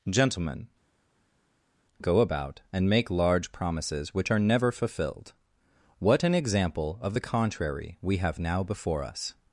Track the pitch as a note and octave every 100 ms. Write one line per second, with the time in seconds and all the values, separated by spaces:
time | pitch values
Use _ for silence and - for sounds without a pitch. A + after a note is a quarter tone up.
0 | - F#2 C3 - E2 C2 - _ _ _
1 | _ _ _ _ _ _ _ _ _ _
2 | F2 F#2 A#2 D2+ C#2 - _ F#2+ F#2+ A2
3 | A#2+ F2 F2 F2+ E2+ - F2+ E2 - D2+
4 | D2+ F#2+ F#2 G#2+ G#2 A#2+ B2 - A2+ -
5 | D2+ G1+ - _ _ _ _ _ _ _
6 | F#2+ C#3 F3 F3 C3+ G2+ F2+ E2 D#2 G2+
7 | G2 A2+ - A#2 A2+ - D#2 C#2+ D2+ E2+
8 | F#2 F#2+ F2+ - E2 F2+ F#2+ G#2 - D2+
9 | C2 - - - _